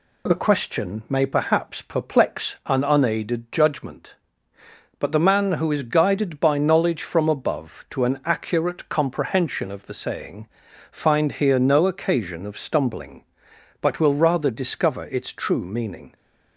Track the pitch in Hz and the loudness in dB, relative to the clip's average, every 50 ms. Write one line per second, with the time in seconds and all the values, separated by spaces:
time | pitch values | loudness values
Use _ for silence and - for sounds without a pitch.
0 | _ _ _ _ _ 202 170 175 - - 196 - - - - - 104 87 98 110 | _ _ _ _ _ 0 0 2 4 2 4 4 2 -4 -4 -4 -4 -4 -6 -8
1 | - _ 135 135 135 135 139 135 120 - 214 - - _ - - - _ - 131 | -6 _ 0 0 0 2 0 -2 2 2 0 0 0 _ -14 -16 -16 _ -6 -6
2 | - - - 247 - - _ - - - - - _ - 135 135 139 143 147 147 | -6 2 4 4 4 4 _ -8 -8 -8 -10 -10 _ 0 0 0 2 4 4 4
3 | 135 113 110 110 107 104 123 117 117 _ - 160 156 156 147 - - 85 85 - | 4 2 0 -2 -2 -2 -4 -4 -6 _ 2 2 2 2 2 -4 -12 -12 -12 -14
4 | - - - _ _ _ _ _ _ _ _ _ - - - - _ _ _ _ | -20 -20 -20 _ _ _ _ _ _ _ _ _ -20 -20 -20 -20 _ _ _ _
5 | - 143 147 156 160 190 196 202 202 196 175 127 156 156 151 147 131 117 - 170 | -4 0 2 2 4 4 4 2 2 0 -2 -2 0 -2 -2 -2 -4 0 2 4
6 | 170 196 196 190 214 175 156 - - 156 147 143 147 151 160 165 165 170 165 165 | 4 4 2 0 -2 -6 -2 0 2 2 2 2 2 4 4 4 4 2 -2 -4
7 | - - - 170 156 160 156 135 127 104 78 78 80 82 - - - _ - 135 | -8 0 0 2 2 2 0 0 -2 -4 -4 -4 -8 -14 -20 -20 -20 _ -2 0
8 | 123 123 135 135 _ 165 170 - - - - 165 160 175 175 - - _ - - | 0 0 0 -2 _ -4 -4 -2 -2 -2 -2 -2 0 -2 -6 -8 -12 _ -2 0
9 | 143 131 - - 135 - - 190 175 - - - 113 98 98 98 - - 98 - | 0 0 -2 -4 -4 0 2 0 0 0 -2 -6 -6 -8 -8 -12 -12 -12 -12 -8
10 | - 135 104 80 73 71 82 104 110 _ _ _ _ _ - - - _ _ - | -6 -6 -6 -6 -8 -12 -12 -14 -14 _ _ _ _ _ -20 -20 -20 _ _ 0
11 | - 160 151 151 151 143 127 - 147 139 135 127 127 135 139 151 170 190 - - | 2 2 2 4 0 -2 -2 0 2 2 4 4 4 4 4 4 4 2 -2 -4
12 | - - 175 123 98 87 87 82 95 104 104 - - - - 151 139 98 80 80 | -2 0 0 0 -2 -4 -8 -8 -8 -10 -10 -10 -8 -2 0 0 0 0 -2 -6
13 | 71 67 67 - _ _ _ _ _ _ - - _ _ _ _ - 143 - - | -10 -12 -14 -20 _ _ _ _ _ _ -20 -20 _ _ _ _ -2 -2 0 2
14 | 160 147 143 143 160 165 175 170 147 139 113 127 131 - - _ - 156 127 98 | 2 2 4 4 4 4 4 2 0 -2 -2 -2 -6 -6 -2 _ 0 0 0 -2
15 | 82 - 131 127 - - - - - - 180 131 90 90 104 120 117 104 85 71 | -8 -4 -6 -6 -6 -6 -10 -8 -2 0 0 -2 -2 -4 -4 -4 -4 -4 -6 -10
16 | 71 65 _ _ _ _ _ _ _ _ _ | -14 -20 _ _ _ _ _ _ _ _ _